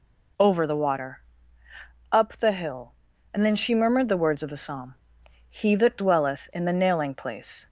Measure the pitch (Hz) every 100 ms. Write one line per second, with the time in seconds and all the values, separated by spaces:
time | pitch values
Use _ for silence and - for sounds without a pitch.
0 | _ _ _ - 202 175 156 151 147 135
1 | 131 131 - _ - _ - - - -
2 | _ 220 220 - 220 190 165 127 120 _
3 | _ _ _ 202 214 208 - 226 226 254
4 | 247 185 160 147 147 139 - 135 127 -
5 | _ _ - _ _ - 214 202 233 -
6 | 196 170 143 139 - 175 175 180 185 170
7 | 143 135 131 110 - - -